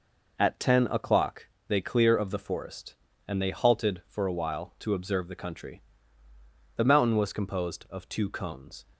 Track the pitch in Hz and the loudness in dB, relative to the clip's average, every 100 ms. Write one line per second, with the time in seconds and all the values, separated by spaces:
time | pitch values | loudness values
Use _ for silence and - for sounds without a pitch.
0 | _ _ _ - 101 - - 127 123 110 | _ _ _ 0 0 2 4 4 4 -2
1 | - 101 71 - - _ _ 101 - 120 | 2 2 2 -6 -20 _ _ -2 0 4
2 | 117 113 98 98 - 87 - - - _ | 4 4 0 -6 -4 -6 -6 -14 -18 _
3 | _ _ - 98 95 90 120 113 107 87 | _ _ -6 -2 -2 2 2 4 0 -4
4 | _ - 95 87 80 78 87 _ 107 98 | _ -4 -2 -2 -4 -4 -8 _ -4 -2
5 | 92 95 87 90 90 85 69 71 _ _ | 0 -2 -2 -8 -8 -8 -12 -14 _ _
6 | _ _ - - - _ _ - 120 147 | _ _ -20 -20 -20 _ _ 0 4 6
7 | 120 110 101 - 98 95 87 - - 95 | 4 2 0 -2 -4 -2 -4 -6 -12 -12
8 | - - 101 - 90 67 67 - - | -8 -4 -4 -4 -8 -8 -14 -20 -20